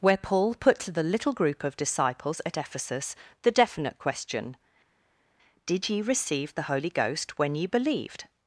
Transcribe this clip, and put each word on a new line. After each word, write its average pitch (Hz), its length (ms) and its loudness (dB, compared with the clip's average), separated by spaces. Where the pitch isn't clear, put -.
where 190 160 6
Paul 196 380 2
put - 240 4
to - 120 -8
the 160 120 0
little 202 280 0
group 156 320 0
of 139 140 -4
disciples 139 680 -2
at 165 120 -4
Ephesus - 580 -6
the 240 80 6
definite 220 480 2
question, - 600 -6
"Did 185 220 -2
ye 208 140 0
receive 151 520 -2
the 147 180 -6
Holy 139 180 0
Ghost 127 480 -2
when 147 200 2
ye 170 100 -2
believed?" 240 640 -2